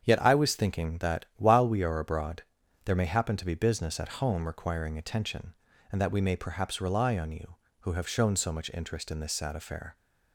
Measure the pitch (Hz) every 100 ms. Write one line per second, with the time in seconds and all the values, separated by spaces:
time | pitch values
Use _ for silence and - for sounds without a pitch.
0 | - 110 113 143 147 - 104 - 82 82
1 | 85 82 - - 107 120 123 107 87 80
2 | 78 80 76 82 - _ _ _ - 92
3 | 87 110 113 101 87 82 113 110 82 -
4 | 80 - 131 90 82 - 90 82 78 78
5 | - 113 107 - 85 - _ _ _ 98
6 | 95 101 95 90 - 85 95 - 92 98
7 | 127 104 80 80 87 - _ _ - 87
8 | 85 - 113 95 - 80 - 85 82 78
9 | - 78 78 - 78 76 - 78 80 -
10 | _ _ _